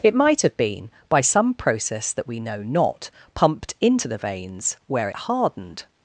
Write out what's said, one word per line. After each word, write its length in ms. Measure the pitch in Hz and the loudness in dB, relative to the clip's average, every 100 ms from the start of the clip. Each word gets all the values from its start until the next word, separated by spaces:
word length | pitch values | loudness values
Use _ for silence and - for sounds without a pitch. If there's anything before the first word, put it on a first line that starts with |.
It 120 | 220 | 4
might 260 | 240 294 302 | 6 4 4
have 160 | - - | 2 2
been, 320 | 110 98 107 _ _ | -2 -2 -12 _ _
by 120 | 147 | 2
some 320 | 135 202 240 | 4 2 2
process 580 | 240 143 113 - 110 - | 0 0 0 -4 -6 -4
that 140 | - - | -6 -6
we 140 | 117 | -8
know 240 | 113 104 | -6 -6
not, 460 | 107 156 139 - - - - | -2 0 0 -2 -16 -18 -16
pumped 400 | - 160 156 - - | 2 2 2 -10 0
into 260 | 226 254 120 | 2 2 -2
the 120 | 107 | -4
veins, 580 | 104 95 92 92 - - _ | -4 -6 -8 -6 -8 -8 _
where 240 | 131 104 | -2 -2
it 80 | |
hardened!" 680 | - - 254 240 - 90 82 - _ | -4 -4 0 0 -2 -12 -14 -18 _